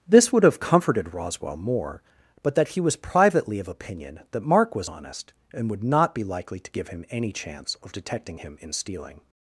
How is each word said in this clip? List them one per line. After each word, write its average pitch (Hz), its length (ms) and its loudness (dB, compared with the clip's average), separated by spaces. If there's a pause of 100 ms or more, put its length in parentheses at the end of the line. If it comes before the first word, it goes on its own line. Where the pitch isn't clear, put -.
This 226 260 8
would 226 100 6
have 165 160 6
comforted 110 540 2
Roswell 85 440 -8
more, 90 440 -4 (420)
but 143 120 0
that 156 140 2
he - 120 -4
was 170 140 0
privately 175 640 2
of 90 80 -8
opinion 78 540 -12 (100)
that 113 120 -6
Mark 170 300 4
was 95 160 -6
honest, - 460 -14 (200)
and 117 160 -4
would 104 140 -6
not 147 320 2
be 113 80 -4
likely 92 380 -8
to - 100 -16
give 92 160 -6
him 85 240 -12
any 117 220 -4
chance 73 500 -10
of 92 80 -18
detecting 90 460 -8
him 76 240 -14
in 76 100 -14
stealing. 76 480 -10 (240)